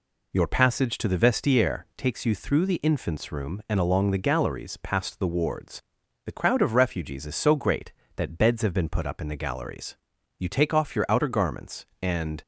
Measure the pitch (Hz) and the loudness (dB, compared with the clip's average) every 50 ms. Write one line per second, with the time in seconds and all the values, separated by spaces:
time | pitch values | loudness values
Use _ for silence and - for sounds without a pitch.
0 | _ _ _ _ _ _ - 95 85 - - - 127 127 - - 135 120 - - | _ _ _ _ _ _ 0 0 2 2 4 4 4 4 4 2 -2 -2 0 -2
1 | - 101 92 85 110 120 117 - - 143 131 123 95 76 62 - - _ _ - | 0 0 4 6 4 4 4 2 0 2 4 4 4 2 0 -4 -8 _ _ -4
2 | - 131 - - - 120 104 - - - 143 151 185 190 185 - - 156 156 - | -2 -2 -2 0 0 0 0 0 0 0 2 2 2 2 0 0 2 2 2 2
3 | - - 80 71 - - 78 71 69 71 87 101 - - 107 98 90 87 92 95 | 0 -4 -4 -4 -6 -6 -6 -4 -4 -4 -6 -6 -4 -2 0 2 2 4 4 4
4 | 101 101 95 95 95 139 151 170 139 82 67 58 58 - - - - - 101 95 | 4 2 2 2 0 0 2 2 0 0 -2 -4 -8 -12 -12 -12 -6 -4 -4 -2
5 | - - - _ 98 87 85 87 82 76 60 50 - - - - _ _ _ _ | -4 -6 -6 _ -2 -2 0 0 0 -2 -2 -6 -10 -16 -18 -20 _ _ _ _
6 | _ _ _ _ _ 107 - - - 185 247 254 202 120 110 123 131 - - 95 | _ _ _ _ _ -12 -8 -2 -2 0 2 2 0 2 4 4 2 2 0 -6
7 | 78 - 69 67 73 76 76 - - 147 156 143 - 107 78 - - - _ _ | -6 -6 -8 -8 -8 -8 -8 0 2 2 2 4 2 0 0 0 -4 -14 _ _
8 | _ _ _ - 87 71 82 - 110 117 120 113 120 98 82 95 82 78 - - | _ _ _ -6 -6 -6 0 2 2 2 2 2 -2 0 0 0 -2 0 0 -2
9 | 73 71 - - 82 76 76 67 73 71 62 64 60 - 50 50 - - - _ | -2 -2 -6 -6 -6 -6 -6 -4 -4 -6 -6 -6 -8 -10 -10 -12 -14 -16 -16 _
10 | _ _ _ _ _ _ _ _ 92 90 - 139 156 147 160 156 151 - - 110 | _ _ _ _ _ _ _ _ -6 -4 2 0 0 2 2 0 0 0 -2 -2
11 | 95 - 107 127 156 131 117 110 95 80 60 50 50 - - - - _ _ _ | 0 2 2 2 2 0 0 0 0 0 -2 -6 -10 -12 -16 -18 -18 _ _ _
12 | - 92 87 85 80 78 78 76 - | -4 -2 -2 -2 -2 -4 -6 -6 -8